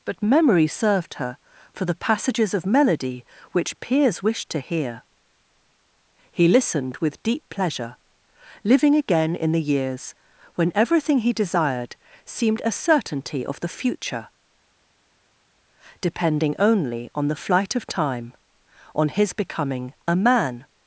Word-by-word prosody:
But - - -7
memory 225 - +5
served 195 +1 0
her 125 -1 -6 0.4
for 190 - -4
the 175 -1 -1
passages 220 0 0
of 190 -3 -1
melody 165 - +2 0.3
which 175 - -2
Piers 255 - +1
wished 220 +2 -1
to 155 - -2
hear. 130 -5 -5 1.3
He 170 - +4
listened 150 - +2
with 155 -3 -3
deep 245 +7 -1
pleasure, 130 -11 -4 0.7
living 275 +6 +5
again 170 - +2
in 160 -3 -1
the 165 0 +2
years 135 -3 -3 0.4
when 170 0 +1
everything 285 +5 +3
he 240 +1 +1
desired 160 - -1 0.3
seemed 225 -1 -1
a 230 - +2
certainty 155 - 0
of 140 - -7
the 175 - -4
future, 250 +8 -4 1.7
depending 160 -4 0
only 150 - +1
on 145 -1 -1
the 150 - -1
flight 185 +5 +1
of 245 - -3
time, 130 -7 -3 0.6
on 155 0 +2
his 205 +4 +1
becoming 135 - -4
"a 170 0 +2
man." 185 - +2
175 Hz, 130 wpm, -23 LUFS, 145-220 Hz, 1.7 s, memory